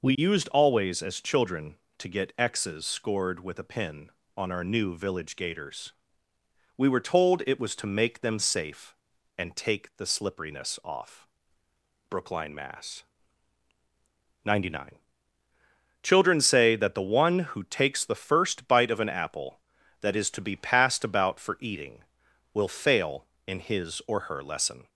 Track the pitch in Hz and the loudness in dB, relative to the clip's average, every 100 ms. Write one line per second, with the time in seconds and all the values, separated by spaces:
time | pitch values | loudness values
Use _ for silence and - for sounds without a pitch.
0 | 131 135 170 202 - 143 147 117 95 85 | 4 4 4 2 2 4 6 4 0 -4
1 | 85 - - 143 110 85 76 78 _ _ | -6 -8 0 0 0 -4 -10 -16 _ _
2 | 95 95 92 - 120 - 95 78 - - | -10 -6 -6 -2 -2 -2 -6 -8 -8 -6
3 | 113 101 92 87 90 85 - 120 92 73 | -4 -2 -2 -6 -10 -12 -10 -6 -6 -8
4 | 78 _ _ - 92 90 87 113 101 85 | -18 _ _ -8 -6 -4 -2 0 -2 -2
5 | 98 90 76 - 87 82 71 - - _ | -4 -4 -8 -8 -8 -8 -14 -14 -16 _
6 | _ _ _ _ _ _ _ - 135 127 | _ _ _ _ _ _ _ 2 4 4
7 | - 180 180 180 - 135 113 - 107 101 | 4 6 6 4 0 -2 -4 -6 -4 0
8 | 117 - 117 107 - 101 78 - - _ | 0 0 -4 0 0 -2 -4 -10 -20 _
9 | _ _ _ - 87 - - 104 - _ | _ _ _ -10 -8 -4 -2 -2 -4 _
10 | 92 - 101 - 78 69 67 - 87 67 | -6 -4 -4 -6 -10 -8 -10 -10 -8 -10
11 | - - _ _ _ _ _ _ _ _ | -10 -20 _ _ _ _ _ _ _ _
12 | _ 95 - 85 78 73 69 - - - | _ -8 -6 -8 -6 -10 -12 -12 -14 -16
13 | _ _ _ _ _ _ _ _ _ _ | _ _ _ _ _ _ _ _ _ _
14 | _ _ _ _ 104 104 92 76 71 - | _ _ _ _ 0 0 0 -6 -12 -20
15 | _ _ _ _ _ _ _ _ _ _ | _ _ _ _ _ _ _ _ _ _
16 | - 190 185 160 - 131 117 110 101 - | 4 6 6 4 6 6 6 4 0 0
17 | 95 117 165 185 165 107 92 - 139 - | 2 4 4 2 -2 -8 -10 0 0 0
18 | - 110 - 151 190 - - 123 120 110 | -4 -6 0 2 2 -4 4 4 4 0
19 | 110 90 80 76 67 - _ _ _ _ | -2 -2 -6 -6 -12 -14 _ _ _ _
20 | 104 104 101 - 101 95 - 123 131 - | -2 0 -2 -4 -8 -8 2 4 4 2
21 | 117 98 95 - - - 117 87 69 57 | -2 2 0 -2 -8 -8 -8 -8 -10 -16
22 | _ _ _ _ _ 107 101 - 147 120 | _ _ _ _ _ -2 -2 0 2 2
23 | 80 69 _ _ - 92 - 104 82 - | 0 -8 _ _ -8 -8 -2 -4 -4 -10
24 | - 104 - 73 69 73 - 64 64 | -4 -4 -4 -10 -8 -4 -4 -6 -20